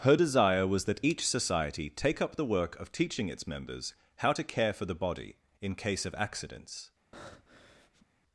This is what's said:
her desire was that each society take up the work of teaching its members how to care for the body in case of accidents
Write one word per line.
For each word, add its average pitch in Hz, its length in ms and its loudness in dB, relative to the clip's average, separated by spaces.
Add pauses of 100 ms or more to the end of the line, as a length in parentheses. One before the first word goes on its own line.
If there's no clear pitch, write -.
her 139 160 8
desire 117 500 6
was 95 200 2
that 101 160 -2
each - 260 0
society 80 600 0
take 151 320 -2
up - 160 -2
the 156 80 -2
work 90 340 0
of - 140 -12
teaching - 380 0
its - 160 -10
members 64 480 -8 (220)
how 139 180 2
to 156 100 -2
care 110 320 0
for 104 120 -6
the 90 100 -4
body 80 400 -4 (260)
in 98 140 -4
case 101 280 -2
of 90 120 -6
accidents - 720 -8 (1400)